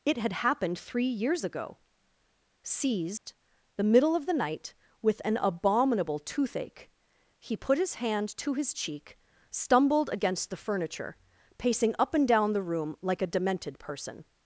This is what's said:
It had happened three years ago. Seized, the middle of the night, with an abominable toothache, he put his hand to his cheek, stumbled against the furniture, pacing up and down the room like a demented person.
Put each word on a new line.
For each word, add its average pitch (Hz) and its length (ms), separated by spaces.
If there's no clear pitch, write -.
It 285 120
had 214 160
happened 185 460
three 247 320
years 247 320
ago. 151 340
Seized, 202 720
the 202 60
middle 254 320
of 302 100
the 349 80
night, 160 400
with 220 220
an 208 140
abominable 196 840
toothache, - 680
he - 180
put - 220
his - 160
hand 214 420
to - 160
his 269 180
cheek, - 460
stumbled 277 640
against 185 380
the 185 60
furniture, - 600
pacing 226 400
up - 160
and 294 140
down 214 260
the 202 80
room 165 400
like 185 200
a 190 60
demented 180 520
person. - 460